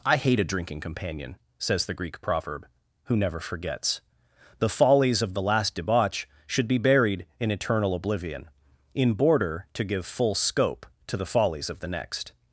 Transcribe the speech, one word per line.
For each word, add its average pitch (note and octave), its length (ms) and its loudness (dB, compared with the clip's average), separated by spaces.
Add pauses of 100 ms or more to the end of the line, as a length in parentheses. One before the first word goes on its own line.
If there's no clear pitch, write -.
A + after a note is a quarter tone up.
I C#3+ 140 4
hate B2+ 240 4
a G2 60 2
drinking E2 340 -4
companion, D#2 580 -8 (220)
says - 280 -2
the F2+ 80 -6
Greek E2+ 260 -8
proverb, D#2 460 -4 (380)
who A#2+ 120 0
never E2+ 240 0
forgets. E2 600 -6 (600)
The A2+ 80 2
follies C3 540 4
of F#2+ 120 -4
the G2 80 -4
last G#2 320 0
debauch A2 540 0 (180)
should A#2 220 0
be B2+ 100 2
buried A2 480 4 (140)
in A2 100 0
eternal G#2 440 0
oblivion, F2 540 -4 (460)
in B2 200 2
border G2+ 580 2
to A#2 100 -6
give F#2+ 240 -4
full A2 280 0
scope - 520 -2 (220)
to G2 80 -4
the F#2 100 -4
follies F2 420 0
of E2 120 -10
the F2 80 -8
next. - 440 -8 (200)